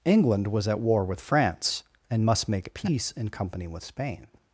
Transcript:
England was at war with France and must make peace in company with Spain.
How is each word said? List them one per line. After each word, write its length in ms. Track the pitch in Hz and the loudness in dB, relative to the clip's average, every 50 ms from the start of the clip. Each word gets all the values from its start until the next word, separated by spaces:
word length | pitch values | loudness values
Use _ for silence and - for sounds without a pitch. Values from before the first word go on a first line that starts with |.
| _ | _
England 440 | 165 202 226 175 120 104 98 101 | 6 4 6 6 4 4 2 0
was 200 | 104 104 107 98 | 0 -2 0 0
at 120 | 107 107 104 | 0 -2 0
war 260 | 117 113 113 104 95 | 2 2 4 4 2
with 160 | 92 92 - | -2 -4 -6
France 640 | - - - 151 131 92 - - - - - - - _ _ _ _ _ | -2 2 2 2 2 2 -2 -2 -4 -4 -4 -6 -10 _ _ _ _ _
and 140 | 120 110 110 | 0 2 4
must 240 | 110 113 - - | 4 2 2 0
make 260 | - 107 95 92 - _ | -2 -2 -2 -4 -8 _
peace 380 | - - 196 156 117 - - | -6 -4 -2 -2 -2 -4 -6
in 160 | - - 113 | -8 -8 -8
company 400 | 104 - - 104 90 - 92 87 | -8 -6 -6 -8 -6 -6 -8 -10
with 160 | 82 82 82 - | -8 -10 -12 -12
Spain. 440 | - - - 135 139 101 - - _ _ _ _ _ | -12 -10 -8 -8 -8 -8 -10 -16 _ _ _ _ _